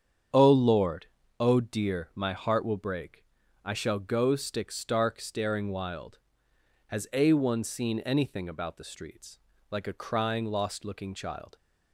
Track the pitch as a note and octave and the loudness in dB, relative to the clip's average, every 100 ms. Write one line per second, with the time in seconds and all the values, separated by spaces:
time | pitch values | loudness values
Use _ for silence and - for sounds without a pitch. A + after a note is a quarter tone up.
0 | _ _ _ C3 C#3 C#3 A#2+ A2 F#2 E2 | _ _ _ 8 8 8 6 4 2 -2
1 | - _ _ _ A#2+ B2+ A#2 A2 G#2 F2+ | -14 _ _ _ 4 4 2 -2 -2 -2
2 | D#2+ - G2 F#2 - A2 A2+ G2+ G2+ F2+ | -6 -6 -6 -4 0 0 0 -4 -4 -6
3 | D2+ - _ _ _ _ G2+ G#2 A#2+ G#2 | -8 -18 _ _ _ _ -8 -4 -2 -2
4 | F#2+ A#2 B2 C#3 - A#2 G2+ - - A2+ | -2 0 2 0 -2 -8 -8 -12 -2 0
5 | A2+ - - - G#2+ G#2+ G2+ F#2+ F#2 E2 | 0 -2 -10 -4 -2 -2 -4 -6 -6 -8
6 | A#1+ - _ _ _ _ _ _ _ A2 | -14 -20 _ _ _ _ _ _ _ -8
7 | - C3 D3+ D3+ C3 A#2 G#2+ - A#2 A2+ | -4 2 4 4 4 0 -4 -4 -2 -2
8 | - C#3 C3+ G2+ F2 E2 E2+ - - - | 0 -2 -2 -4 -8 -8 -8 -10 -18 -14
9 | D#2 - - - _ _ _ G#2 G2+ F#2+ | -16 -16 -20 -20 _ _ _ -6 -6 -10
10 | - A2+ A2 A2+ A2+ G#2 G2+ - G#2 G2 | -4 -2 0 -2 -2 -2 -2 -6 -10 -8
11 | G2 F#2+ F#2 D2+ - - _ _ _ | -10 -8 -8 -10 -14 -20 _ _ _